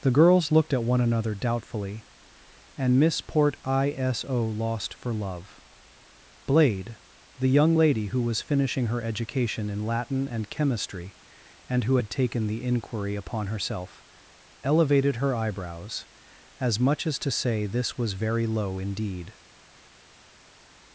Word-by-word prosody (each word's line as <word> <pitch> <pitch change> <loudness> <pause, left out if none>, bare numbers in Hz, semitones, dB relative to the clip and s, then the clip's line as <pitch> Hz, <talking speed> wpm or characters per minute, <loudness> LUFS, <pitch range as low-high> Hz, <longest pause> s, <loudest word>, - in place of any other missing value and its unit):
The 135 - +3
girls 165 +4 +7
looked 155 -1 +4
at 125 -3 +2
one 125 +1 +2
another 115 -2 +1
doubtfully, 110 -2 -4 0.7
and 130 -1 +3
Miss 160 +2 +4
Port 150 -2 +2
ISO 130 -3 0
Lost 115 0 -3
for 120 - -5
Love. 95 -4 -7 0.9
Blade, 115 -8 +3 0.4
the 130 0 +2
young 150 +4 +5
lady 145 -10 +4
who 125 +5 -1
was 115 -2 0
finishing 135 -3 0
her 120 +1 -2
education 115 -1 -2
in 105 +1 -4
Latin 125 +4 -2
and 110 -3 -5
chemistry, 100 - -3 0.5
and 125 0 +1
who 130 +4 +3
had 115 -5 0
taken 120 0 0
the 110 +3 -4
inquiry 115 -4 -2
upon 105 +1 -5
herself, 95 -3 -5 0.6
elevated 140 -2 +4
her 135 +2 0
eyebrows, 105 -2 -5 0.5
as 120 -4 +1
much 140 +6 +2
as 150 -4 0
to 140 - -2
say 115 -4 0
this 120 +4 -2
was 115 -5 -1
very 110 +4 -1
low 105 -4 -2
indeed. 95 -2 -6
115 Hz, 135 wpm, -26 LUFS, 105-135 Hz, 0.9 s, girls